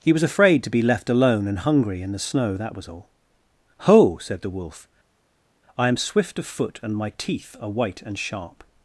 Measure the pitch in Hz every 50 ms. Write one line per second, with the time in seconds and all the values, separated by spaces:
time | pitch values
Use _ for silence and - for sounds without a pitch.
0 | _ 156 160 160 165 143 - - 202 190 170 131 - 113 120 120 117 120 120 101
1 | - - 120 123 131 127 117 107 101 101 101 92 - 147 156 143 120 104 92 90
2 | 92 95 101 98 - - - 139 123 104 95 95 107 113 - 98 87 - 85 87
3 | - _ _ _ _ _ _ _ _ _ _ _ _ _ _ _ - - 208 226
4 | 180 98 82 - - - 104 90 - 98 90 95 87 80 - - - _ _ _
5 | _ _ _ _ _ _ _ _ _ _ _ _ _ _ _ - 123 123 123 -
6 | - - - 208 196 - - - 165 - - - 127 110 _ - - 107 107 107
7 | 107 107 - - - - 175 - - - - - 123 104 101 117 123 98 90 -
8 | - 117 101 95 - - 117 98 87 82 - _ - _ _ _